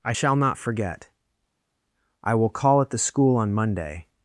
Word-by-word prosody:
I 115 - -2
shall 135 +4 +1
not 135 -1 +1
forget. 110 -7 -6 1.1
I 110 - -1
will 115 0 +2
call 140 +5 +3
at 135 - -2
the 125 - -5
school 130 +2 +2
on 110 -3 -1
Monday." 90 -7 -4
115 Hz, 170 wpm, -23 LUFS, 105-135 Hz, 1.1 s, call